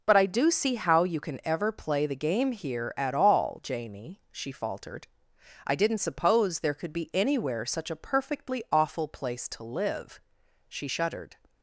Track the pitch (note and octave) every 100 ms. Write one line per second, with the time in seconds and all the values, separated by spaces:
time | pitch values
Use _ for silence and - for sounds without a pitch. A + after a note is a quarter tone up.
0 | - G3+ G3 G3+ D#4+ E4 C4+ A#3 F3+ E3
1 | F#3 D#3+ D#3+ C#3 - D#3+ G#3+ G#3+ - C#3+
2 | D3 C3+ D#3 G3+ C4+ A3+ C#3+ A#2+ A#2 -
3 | C3+ C#3 G3+ D#3 B1 G1+ - B2 A#2 G2+
4 | A#2 G3 _ - C#3 B2+ A2+ G2+ - -
5 | - _ _ _ - - - C#3+ G#3+ A3
6 | - - E3+ A3+ G3+ E3 D3+ D3 E3 E3
7 | - F#3 A#3 C#4+ D3 A#2 A#2+ - - D#3+
8 | - C#4 - D4 - B3+ - D#3 D#3 -
9 | D3+ - B2+ B2 - - A#2 C3+ G3+ G#2
10 | - - _ _ _ _ _ - C#3 -
11 | E3+ F#2+ E2 - _ _